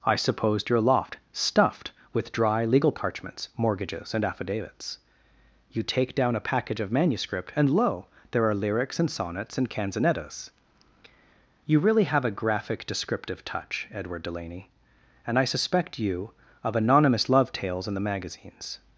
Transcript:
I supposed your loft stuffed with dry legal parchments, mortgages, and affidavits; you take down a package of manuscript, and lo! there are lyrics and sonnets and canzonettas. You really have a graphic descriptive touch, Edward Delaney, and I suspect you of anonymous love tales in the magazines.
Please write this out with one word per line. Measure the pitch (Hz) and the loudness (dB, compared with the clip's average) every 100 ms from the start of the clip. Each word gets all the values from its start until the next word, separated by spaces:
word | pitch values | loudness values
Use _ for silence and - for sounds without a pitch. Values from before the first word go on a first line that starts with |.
I | - | 2
supposed | 104 - 113 110 107 - | 2 0 0 0 0 2
your | 120 | 2
loft | 117 127 - - _ | 4 2 0 -14 _
stuffed | - - - 160 - - _ _ | -6 0 4 4 0 -18 _ _
with | 117 - | -4 -4
dry | - 110 110 | 0 2 2
legal | 113 131 151 | 4 4 4
parchments, | - 92 - - - - - | 0 -6 -6 -14 -12 -12 0
mortgages, | 113 98 95 82 - | 0 0 -4 -6 -4
and | 110 | -2
affidavits; | 104 - 95 110 90 _ - - _ _ _ _ _ _ _ | -2 -4 -4 -4 -6 _ -14 -14 _ _ _ _ _ _ _
you | 113 | -6
take | - - 127 | -2 -2 0
down | - 123 117 | 0 0 0
a | - | 0
package | 131 - 110 | -2 -2 -6
of | 98 | 0
manuscript, | 120 175 107 - 95 - 151 | 2 2 0 -4 -6 -4 0
and | 143 | 2
lo! | 165 240 90 - _ - | 4 0 -2 -10 _ -4
there | 120 110 | 0 2
are | |
lyrics | 101 104 110 135 - | 2 0 0 -2 -2
and | 170 | -2
sonnets | - 87 87 107 - | -2 -6 -6 -6 -4
and | 127 | -2
canzonettas. | - 98 104 151 117 87 - - _ _ _ _ _ - _ _ _ _ _ - | -2 -4 0 0 0 -6 -14 -18 _ _ _ _ _ -20 _ _ _ _ _ 2
You | 151 | 4
really | 185 220 | 6 4
have | 151 143 | 4 2
a | 120 | 0
graphic | 98 110 104 - 110 - | 0 0 0 -2 -6 -4
descriptive | - - 110 - 87 | -6 -4 -6 -4 -10
touch, | - 90 - - - | -8 -8 -8 -12 -10
Edward | 107 90 87 | -10 -8 -8
Delaney, | 87 85 85 87 - _ _ _ _ _ - | -6 -8 -8 -12 -14 _ _ _ _ _ -2
and | 120 | 0
I | |
suspect | 135 - - 180 - - | 0 -2 0 0 0 -4
you | 104 90 107 _ _ _ | -2 -2 -6 _ _ _
of | 113 113 | -2 2
anonymous | 110 139 147 113 - | 6 6 6 4 4
love | 131 127 | 4 4
tales | - 95 90 98 | -2 -4 -4 -4
in | |
the | 98 | -4
magazines. | 104 98 87 - - _ - - _ | -2 -4 -6 -12 -18 _ -14 -14 _